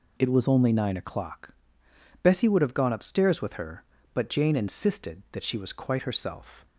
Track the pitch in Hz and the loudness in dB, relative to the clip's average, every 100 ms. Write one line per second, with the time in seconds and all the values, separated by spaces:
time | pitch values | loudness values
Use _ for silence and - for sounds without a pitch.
0 | _ _ 127 127 127 131 123 110 104 95 | _ _ 2 4 4 4 4 4 0 -2
1 | - - 82 - - _ _ _ _ _ | -6 -8 -8 -14 -20 _ _ _ _ _
2 | _ - 175 185 226 196 139 - 127 110 | _ 2 2 4 2 2 2 0 0 0
3 | - - 190 165 104 - 80 82 _ _ | -2 0 2 0 -4 -8 -10 -12 _ _
4 | _ - 113 - 151 147 101 - 208 - | _ -6 -2 0 0 0 -2 -2 -2 -2
5 | - 82 - 107 - 110 95 - - 131 | -10 -14 -12 -8 -6 -6 -8 -10 -6 -4
6 | - - - 78 - - _ | -4 -6 -8 -10 -18 -20 _